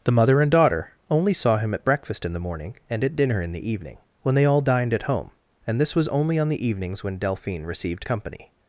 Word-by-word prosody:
The - - +2
mother 125 +4 +6
and 150 - +4
daughter 165 -1 +4 0.2
only 170 +7 +3
saw 115 -10 +3
him 110 -1 -2
at - - -9
breakfast 135 -7 0
in 85 - -4
the 85 - -5
morning 85 +4 -8
and 115 0 -3
at 135 +4 0
dinner 135 -8 +2
in 85 -1 -5
the 85 +5 -7
evening, 85 - -7 0.2
when 130 - +2
they 140 +1 +5
all 145 0 +5
dined 125 -4 +2
at 110 - -4
home, - - -2 0.4
and 115 +1 -1
this 150 +3 +1
was 160 -2 +3
only 155 +3 +1
on 155 0 +1
the 150 -4 -2
evenings 95 -4 -4
when 95 -2 -6
Delphine 95 -4 -4
received 85 +2 -5
company. 120 -5 -7
115 Hz, 240 wpm, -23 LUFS, 95-145 Hz, 0.4 s, mother